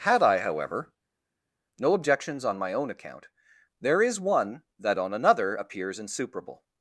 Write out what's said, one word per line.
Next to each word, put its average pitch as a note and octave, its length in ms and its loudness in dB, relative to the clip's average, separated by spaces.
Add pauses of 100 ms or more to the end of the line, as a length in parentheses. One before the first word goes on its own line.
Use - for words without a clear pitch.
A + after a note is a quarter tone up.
'Had G#3+ 220 4
I, G2 160 6
however, F2 560 -4 (840)
no C#3+ 140 2
objections C#3+ 500 0
on G#2 160 -2
my F#2+ 140 -4
own B2+ 180 -2
account, - 380 -16 (540)
there D#3 200 2
is A#3 160 0
one D#3 440 0 (180)
that G2+ 180 0
on F#2 140 -2
another A2 440 2
appears G2 440 -6
insuperable. G#2 680 -8 (160)